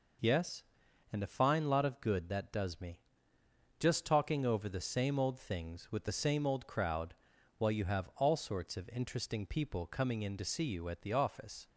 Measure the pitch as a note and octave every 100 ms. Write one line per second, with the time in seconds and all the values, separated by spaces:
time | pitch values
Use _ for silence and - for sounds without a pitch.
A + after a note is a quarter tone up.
0 | _ _ A2+ D3 F3+ - _ _ _ _
1 | _ G#2 G2 - C3+ D#3 D3+ C#3 C#3 B2
2 | A2+ F#2+ E2+ G2 F#2+ G#2+ F#2+ E2 F2+ E2
3 | _ _ _ _ _ _ _ _ D#3+ D#3+
4 | - D3+ - D3 B2+ A2 G#2 G2+ - -
5 | C3+ C#3+ C3 B2+ - F2+ E2 E2+ - G#2+
6 | - - D3 D3 C#3+ C3+ - - F2 D#2+
7 | E2+ - _ _ _ _ A2 A2 F2+ G2+
8 | F2+ - C#3 D#3+ - G2 E2+ - F2+ A#2
9 | B2 B2 - A2 G2+ - D3 F#2 E2+ -
10 | C3 A2+ G#2 G2 G2+ - D#3+ F2+ E2+ E2+
11 | G2 B2 C3+ - - - -